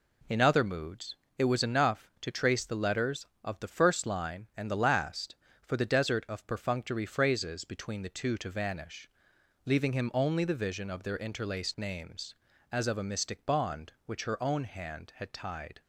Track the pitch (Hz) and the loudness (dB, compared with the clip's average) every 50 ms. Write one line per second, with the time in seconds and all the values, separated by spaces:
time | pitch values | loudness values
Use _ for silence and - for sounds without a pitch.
0 | _ _ _ _ - - 113 113 123 143 147 147 123 101 90 82 78 80 95 117 | _ _ _ _ -6 -2 4 6 6 8 8 6 2 2 -2 -4 -6 -8 -10 -10
1 | - - - _ _ _ _ - 135 127 123 123 127 117 120 135 143 120 107 - | -12 -14 -14 _ _ _ _ 2 4 4 4 4 2 2 4 6 6 6 4 0
2 | - _ _ _ - 123 - - - 127 127 123 - - 120 107 107 101 104 110 | -8 _ _ _ -8 -6 -4 2 4 4 4 4 0 -4 -2 0 2 2 2 2
3 | 117 131 143 - - _ _ _ - 110 107 _ - 107 - - 165 180 170 - | 2 0 -2 -6 -10 _ _ _ -8 -8 -6 _ -8 -12 2 6 6 6 6 2
4 | - 117 101 90 85 82 85 95 110 _ _ - 104 107 98 101 113 135 143 101 | -2 -2 -2 -2 -2 -4 -6 -8 -12 _ _ -8 -4 -2 0 4 4 4 4 4
5 | 73 - - - - - - _ _ _ _ _ _ - 117 110 123 110 131 131 | 0 -2 -6 -10 -10 -10 -14 _ _ _ _ _ _ -4 0 0 2 4 4 2
6 | 143 - 123 110 - - 107 - _ - 113 104 - 127 123 123 120 - 127 113 | 4 4 0 0 0 -4 -10 -10 _ -6 -6 -2 0 0 0 0 -2 -4 -2 -2
7 | 107 - - - 135 139 131 110 98 82 82 - - - 98 - - - 107 101 | -2 -2 2 2 4 4 4 2 -2 -6 -6 -8 -8 -10 -10 -10 -8 -8 -6 -6
8 | 95 92 _ - - 127 117 107 - 95 92 104 104 101 95 82 76 82 - - | -6 -8 _ -2 -2 -2 -2 -2 -4 -6 -4 -2 -2 -2 -4 -6 -10 -12 -14 -16
9 | - _ _ _ _ _ _ _ _ _ _ _ _ 127 135 139 139 135 127 131 | -18 _ _ _ _ _ _ _ _ _ _ _ _ 2 2 2 4 2 0 0
10 | 123 120 - 127 135 151 160 165 170 170 165 123 107 95 92 101 98 98 92 92 | -2 0 2 2 2 2 2 0 0 0 0 0 -2 -2 -2 -4 -6 -6 -6 -6
11 | - 101 101 - 104 110 107 - 113 101 95 92 90 - - - 107 101 95 85 | -4 -4 -4 -4 -4 -6 -6 -4 -4 -2 -2 -2 -4 -6 -6 -4 -6 -4 -4 -6
12 | 80 82 87 - - - - _ _ _ _ _ _ _ - 123 117 117 107 104 | -8 -10 -12 -12 -12 -12 -14 _ _ _ _ _ _ _ -2 0 0 0 0 0
13 | 98 98 101 95 - - 104 _ _ - 143 151 131 92 78 78 78 - _ _ | -2 -2 -2 -2 -4 -4 -6 _ _ 2 2 2 2 0 -4 -6 -10 -16 _ _
14 | _ - 110 - - - 110 - 123 139 147 147 135 110 - 98 87 80 78 78 | _ -8 -8 -6 -4 -4 -2 0 0 0 0 0 -2 -6 -8 -8 -8 -8 -8 -10
15 | 87 - - - 101 - - - - 95 87 80 76 - - - _ | -12 -16 -10 -10 -10 -10 -10 -10 -8 -8 -6 -6 -8 -10 -14 -18 _